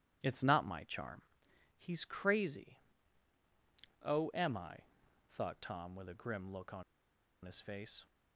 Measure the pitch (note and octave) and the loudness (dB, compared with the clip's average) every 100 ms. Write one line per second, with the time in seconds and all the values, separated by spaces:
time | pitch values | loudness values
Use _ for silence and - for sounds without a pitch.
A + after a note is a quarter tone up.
0 | _ _ C#3 - C3 C#3+ G2 D#2+ - - | _ _ 0 4 6 6 6 -4 -4 -6
1 | C#2 - - _ - - - _ - E3+ | -6 -10 -16 _ -20 -20 -20 _ -2 0
2 | - - G3 G#3+ F#3 C#3 - - - _ | 0 4 6 6 4 -2 -10 -20 -20 _
3 | _ _ _ _ _ _ _ - - _ | _ _ _ _ _ _ _ -20 -20 _
4 | - D3+ D#3+ - F3 G#2 E2+ - - - | 0 2 2 2 2 2 -4 -10 -16 -20
5 | - _ _ - F#2+ E2 - F#2 F2 F#2 | -20 _ _ -2 -2 -2 -6 -6 -6 -8
6 | F#2 F2 A#2+ G#2 F#2+ F#2+ F#2 G2 F2+ _ | -8 -6 -4 -4 -4 -6 -6 -10 -12 _
7 | _ _ _ _ F#2 - - G2+ A2 - | _ _ _ _ -10 -8 -6 -8 -6 -10
8 | - _ _ | -12 _ _